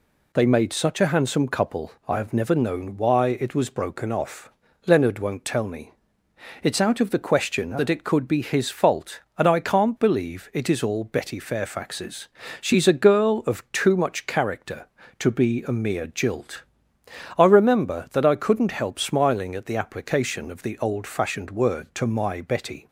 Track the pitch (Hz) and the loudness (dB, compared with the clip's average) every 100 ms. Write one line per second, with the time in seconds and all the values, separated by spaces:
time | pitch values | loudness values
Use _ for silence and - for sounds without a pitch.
0 | _ _ _ - 123 120 107 - 156 - | _ _ _ 2 4 4 2 0 -2 0
1 | 175 160 131 147 135 - - 85 78 - | 0 2 0 0 -2 -2 -2 -4 -10 -14
2 | - 101 104 113 113 160 113 90 95 98 | -4 -4 -2 -2 0 0 0 -2 -6 -2
3 | 113 123 127 123 131 143 123 - 90 - | 2 4 2 -2 -2 -2 -2 -4 -6 -6
4 | 113 110 73 - - _ _ _ - 165 | -4 -4 -6 -10 -20 _ _ _ 2 4
5 | 127 104 101 95 - 123 107 80 73 _ | 4 0 -6 -6 -4 -4 -4 -10 -16 _
6 | _ _ _ _ - - 160 - 196 240 | _ _ _ _ -20 -4 -4 2 0 2
7 | 220 151 - 147 - - 85 117 143 160 | 0 -2 2 0 0 -6 -6 -4 -2 -2
8 | - 156 131 151 127 147 127 - 175 90 | 0 0 0 -4 0 -2 -2 2 2 2
9 | - - _ - 170 165 - 196 220 226 | -6 -20 _ 0 2 2 2 2 0 2
10 | 220 123 85 87 - 147 131 143 107 107 | 2 2 -2 -10 -8 -4 -2 0 0 -2
11 | 110 - - 101 - 113 98 - - - | -2 -4 -4 -12 -6 -6 -4 -8 -10 -12
12 | - - - - - - - 196 170 151 | -12 -12 -16 -18 -16 -10 2 4 4 6
13 | 202 202 214 220 - 120 _ - 190 190 | 6 6 2 0 -2 -4 _ 0 2 2
14 | 160 - - 156 113 87 - - - _ | 0 -4 -2 0 0 -4 -10 -14 -14 _
15 | - _ 131 120 120 117 - 117 110 90 | -20 _ 0 2 0 0 -4 -4 -2 -4
16 | 80 - 123 82 - - _ _ _ _ | -6 -4 -4 -4 -10 -18 _ _ _ _
17 | - - - - 180 202 220 247 117 85 | -20 -18 -8 4 8 8 6 2 0 -6
18 | - 139 147 143 - 220 220 - 101 - | -4 2 2 2 0 2 0 -2 -6 -4
19 | - 143 139 110 92 92 104 110 - 98 | -2 2 2 0 -4 -8 -4 -4 -4 -10
20 | - 147 123 - 76 90 117 107 110 104 | -2 -2 0 -6 -10 -8 -10 -4 -4 -4
21 | 104 - 110 - 87 101 123 80 - - | -6 -4 -2 -4 -8 -2 0 0 -10 -4
22 | 123 110 104 90 85 120 - - _ | -2 -2 -4 -6 -4 -4 -4 -14 _